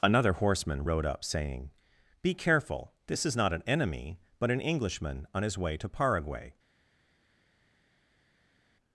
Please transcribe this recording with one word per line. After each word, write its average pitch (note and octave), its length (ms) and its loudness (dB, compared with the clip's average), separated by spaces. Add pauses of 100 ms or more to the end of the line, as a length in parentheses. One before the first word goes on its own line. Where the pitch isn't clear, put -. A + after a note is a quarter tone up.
Another G#2+ 300 6
horseman E2 520 0
rode D#2+ 220 2
up - 200 -4
saying C#2+ 460 -4 (500)
"Be F3+ 120 0
careful; C#3+ 600 0 (140)
this - 180 -4
is C#3 100 0
not G#2+ 160 4
an E2 160 -2
enemy, E2+ 500 -2 (220)
but A#2+ 100 2
an B2+ 120 0
Englishman F2+ 720 -2
on G2 100 0
his G#2+ 140 -2
way E2 180 -2
to G2 140 -8
Paraguay." F#2 640 -2 (2500)